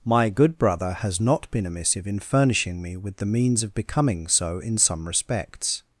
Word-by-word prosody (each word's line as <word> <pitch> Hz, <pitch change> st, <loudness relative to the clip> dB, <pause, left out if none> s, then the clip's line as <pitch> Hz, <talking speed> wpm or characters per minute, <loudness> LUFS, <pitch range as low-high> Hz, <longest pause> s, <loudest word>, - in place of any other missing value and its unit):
My 115 Hz, -2 st, +3 dB
good 155 Hz, +10 st, +3 dB
brother 90 Hz, -, 0 dB
has 100 Hz, -3 st, -4 dB
not 130 Hz, +8 st, +1 dB
been 110 Hz, -6 st, -3 dB
omissive 85 Hz, +2 st, -1 dB
in 100 Hz, 0 st, -4 dB
furnishing 110 Hz, -8 st, +1 dB
me 90 Hz, +1 st, -10 dB
with 100 Hz, 0 st, -11 dB
the 100 Hz, -, -6 dB
means 120 Hz, +2 st, +2 dB
of 105 Hz, -3 st, -8 dB
becoming 110 Hz, -, -2 dB
so 90 Hz, 0 st, +3 dB
in 110 Hz, +3 st, -5 dB
some 90 Hz, -6 st, +4 dB
respects. 85 Hz, +1 st, -2 dB
100 Hz, 190 wpm, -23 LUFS, 90-115 Hz, -, some